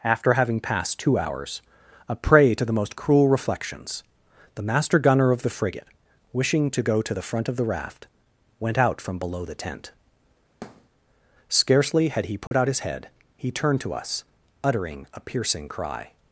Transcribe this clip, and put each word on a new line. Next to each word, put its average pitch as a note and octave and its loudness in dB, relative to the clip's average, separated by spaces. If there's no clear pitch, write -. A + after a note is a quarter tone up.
After A2+ 2
having A#2 2
passed - -4
two B2 2
hours, C#2 -8
a A#2 -2
prey C#3+ 8
to A#2+ -2
the A2 -2
most G#2 -2
cruel C#3+ 4
reflections, - -4
the G#2 -8
master C3 2
gunner C3+ 6
of B2 0
the A#2+ 0
frigate, - -6
wishing C#3 0
to B2+ -2
go A2 2
to - -4
the F#2+ -4
front A2+ -4
of B2 -4
the B2 0
raft, E2+ -6
went A2+ -2
out A#2+ 2
from F#2 -6
below F2+ -6
the D#2+ -10
tent. - -12
Scarcely C#3+ 4
had G#2+ -2
he G2 -6
put - -8
out B2+ 2
his C3+ -2
head, C2+ -8
he B2+ -6
turned C#3+ 0
to E2+ -6
us, - -8
uttering F2 -2
a - -12
piercing F2 -6
cry. C#2 -8